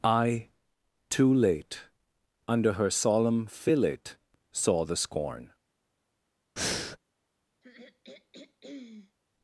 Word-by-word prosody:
I, 115 +1 +2 0.6
too 130 -1 +5
late, 120 -12 +1 0.7
Under 115 -1 +2
her 100 -1 0
solemn 115 +4 +2
fillet 105 - -1 0.3
saw 80 - +1
the 85 +2 -4
scorn. 75 -8 -4
115 Hz, 65 wpm, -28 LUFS, 95-115 Hz, 0.7 s, too